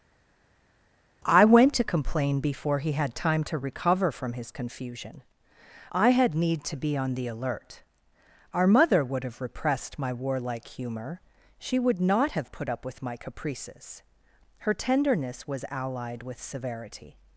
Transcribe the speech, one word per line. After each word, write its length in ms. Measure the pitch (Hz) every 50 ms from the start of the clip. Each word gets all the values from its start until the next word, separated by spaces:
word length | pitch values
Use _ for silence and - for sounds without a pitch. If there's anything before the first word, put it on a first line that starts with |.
| _ _ _ _ _ _ _ _ _ _ _ _ _ _ _ _ _ _ _ _ _ _ _ _ -
"I 200 | - 165 180 208
went 280 | 220 226 233 254 285 -
to 100 | - 233
complain 560 | - - 156 135 - - 156 143 143 139 139
before 380 | 143 147 139 - - 151 143 139
he 140 | 139 165 139
had 220 | 147 147 131 -
time 300 | - - 165 156 156 151
to 120 | - 170
recover 540 | 139 131 135 - - - 175 180 185 196 156
from 220 | - - 127 120 120
his 180 | 120 117 -
confusion. 720 | - - 123 120 - - 131 123 120 120 - 113 113 131 - _ _ _ _ _ _ _ - - - - - -
I 200 | - 180 202 247
had 240 | 254 247 262 208 151
need 300 | 160 170 165 165 151 -
to 120 | - 151
be 200 | 131 151 151 147
on 160 | 139 131 131
the 140 | 127 127 123
alert. 560 | 120 113 113 127 131 113 - _ _ - - _ _ _ _ _ _ _ _ _ _ _ _ _ _ -
Our 120 | 175 185
mother 380 | 190 208 254 320 311 - 160 135
would 200 | 123 135 131 127
have 160 | 123 113 -
repressed 580 | 131 120 _ - - 156 139 123 - - - -
my 160 | 143 127 127
warlike 520 | 120 127 135 135 131 123 123 120 117 -
humor, 540 | - - - 127 120 113 110 113 131 170 - _ _ _ _ _ _ _ _
she 200 | - - 254 254
would 220 | 247 254 226 175
not 300 | 180 185 196 220 269 302
have 200 | - 170 123 -
put 200 | - - 143 127
up 160 | 120 - -
with 160 | 131 - -
my 140 | - 123 123
caprices. 840 | - - - - - - 156 131 - - - - - - - - - _ _ _ _ _ _ _ _ _ _ _ _
Her 140 | - 214 208
tenderness 720 | - - 247 254 277 285 285 247 165 135 123 123 - -
was 200 | - 139 127 127 -
allied 540 | 143 135 131 135 131 123 120 120 120 117
with 180 | 120 127 120 -
severity. 800 | - - - 127 123 127 117 113 117 104 - - - 76 - _ _ _ _